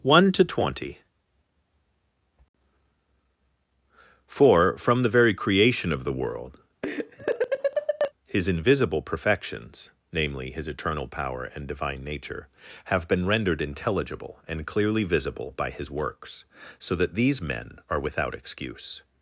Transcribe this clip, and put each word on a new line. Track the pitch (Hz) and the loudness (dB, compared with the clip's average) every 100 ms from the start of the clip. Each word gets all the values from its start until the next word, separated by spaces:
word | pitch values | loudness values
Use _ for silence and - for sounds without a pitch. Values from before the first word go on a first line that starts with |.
One | 131 160 190 | 8 8 8
to | 185 | 6
twenty | 175 - 85 67 67 - _ _ _ _ _ _ _ _ _ _ _ _ _ _ _ _ _ _ _ _ _ _ _ _ _ _ _ _ _ _ - _ | 2 4 -2 -2 -10 -12 _ _ _ _ _ _ _ _ _ _ _ _ _ _ _ _ _ _ _ _ _ _ _ _ _ _ _ _ _ _ -20 _
For, | _ - 139 87 90 - | _ 6 8 8 6 4
from | - 123 | 0 2
the | 120 | 4
very | 120 117 | 6 4
creation | 101 - 95 117 120 87 | 4 2 6 6 4 -2
of | 71 | -2
the | 65 | -2
world, | 65 62 57 64 - _ _ - - - - - - 508 539 554 587 587 - 571 _ _ | -2 -4 -6 -10 -18 _ _ -8 -8 -10 -6 -4 -2 -2 -2 0 -2 -2 -2 -2 _ _
His | - 90 | -2 0
invisible | 85 95 139 87 78 | 0 4 4 2 -2
perfections | - 82 104 101 - 53 64 - - _ _ | -4 -4 0 0 -2 -10 -12 -16 -16 _ _
namely | 82 76 67 65 | -4 -4 -4 -8
His | 69 76 | -8 -8
eternal | 73 82 76 64 | -6 -6 -4 -6
power | - 67 64 62 | -6 -6 -6 -10
and | 76 69 | -12 -10
divine | 71 71 67 | -6 -6 -6
nature | 67 76 - - - _ - - | -8 -10 -10 -12 -14 _ -20 -20
have | - 95 82 | -2 -2 2
been | 90 90 | 0 2
rendered | 113 98 78 | 2 2 0
intelligible | 73 73 - 92 71 - - - - | -2 -4 -2 -2 -4 -8 -12 -14 -10
and | 80 76 | -8 -4
clearly | 107 107 110 | 0 0 0
visible | 92 82 71 67 64 - | 0 0 0 -6 -10 -6
by | 67 | -8
His | - 69 | -8 -8
works, | 71 71 - - - - - - - | -6 -6 -8 -16 -18 -20 -20 -20 -16
so | - | -6
that | 87 87 | -2 0
these | 104 127 135 | 2 0 0
men | 78 57 57 - _ | -4 -6 -8 -18 _
are | 78 | -4
without | 71 - 67 | -2 -4 -4
excuse. | 55 - - 64 57 - - _ _ | -6 -12 -12 -12 -12 -14 -16 _ _